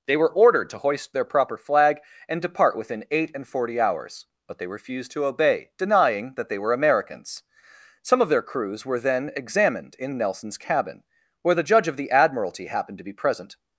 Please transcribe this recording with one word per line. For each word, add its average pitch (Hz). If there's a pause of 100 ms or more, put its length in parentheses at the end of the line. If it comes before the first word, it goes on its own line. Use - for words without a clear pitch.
They 139
were 160
ordered 185
to 107
hoist 143
their 127
proper 127
flag, 147 (280)
and 143
depart 170
within 110
eight 156
and 139
forty 117
hours; 90 (220)
but -
they -
refused 123
to 147
obey, 135
denying 135
that 113
they 104
were 104
Americans. 120 (600)
Some 254
of 175
their 127
crews 107
were 127
then 131
examined 131
in 135
Nelson's 104
cabin, 110 (380)
where 175
the 165
judge 202
of 139
the 139
Admiralty 123
happened 104
to 90
be 98
present. 101 (220)